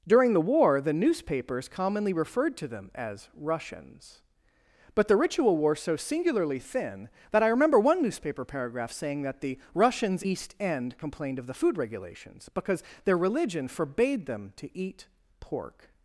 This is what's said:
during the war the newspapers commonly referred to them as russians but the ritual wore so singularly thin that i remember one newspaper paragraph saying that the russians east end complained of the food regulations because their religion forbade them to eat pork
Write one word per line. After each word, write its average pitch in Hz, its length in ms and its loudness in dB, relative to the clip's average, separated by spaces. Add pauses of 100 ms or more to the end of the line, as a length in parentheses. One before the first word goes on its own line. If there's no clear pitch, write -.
during 233 260 6
the 170 80 6
war 180 400 4
the 147 120 0
newspapers 156 720 0
commonly 202 460 -2
referred 240 440 -2
to 156 100 -8
them 101 280 -12
as 107 400 -10
russians 147 880 -8 (720)
but 214 120 4
the 214 80 8
ritual 247 420 4
wore 151 180 4
so 165 200 -2
singularly 220 640 -2
thin 117 520 -8 (200)
that 214 140 4
i 220 60 4
remember 262 300 6
one 311 220 4
newspaper 151 420 -4
paragraph 120 480 -6
saying 143 300 -6
that 135 200 -6
the 135 180 -6 (160)
russians 202 520 2
east - 320 -4
end 143 380 -4
complained 139 420 -6
of 120 80 -10
the 131 60 -10
food - 240 0
regulations 95 720 -8
because - 340 -4 (220)
their 185 120 4
religion 180 520 -2
forbade 196 560 -2
them 104 320 -8
to - 200 -14
eat 185 300 -10 (320)
pork - 540 -10 (120)